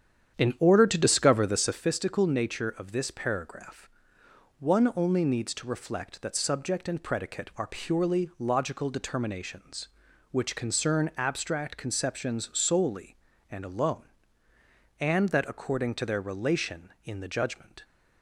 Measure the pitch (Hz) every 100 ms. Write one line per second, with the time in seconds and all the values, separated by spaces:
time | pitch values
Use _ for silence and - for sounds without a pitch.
0 | _ _ _ - 123 - 165 202 220 175
1 | 160 - 143 113 104 101 - - 165 -
2 | 185 - 185 135 117 - 113 - 95 117
3 | 135 - 127 98 80 - - - - _
4 | _ _ - - _ _ 139 196 240 -
5 | 175 185 160 123 110 - 123 117 - 101
6 | - - 104 - - 143 139 185 - 170
7 | - 110 95 - - - 104 - - 165
8 | 180 180 175 - 120 123 139 139 143 127
9 | - 131 117 92 - 95 - - - _
10 | _ _ _ 131 120 - 113 - 156 156
11 | 156 - 131 135 - 156 147 - 131 -
12 | 139 - 131 117 107 - - 175 170 95
13 | 80 _ _ _ _ 98 95 95 151 131
14 | - _ _ _ _ _ _ _ _ _
15 | 147 175 196 143 135 - - 131 123 113
16 | 110 104 98 98 123 165 - 85 87 _
17 | - 101 95 117 123 - - - - _
18 | _ _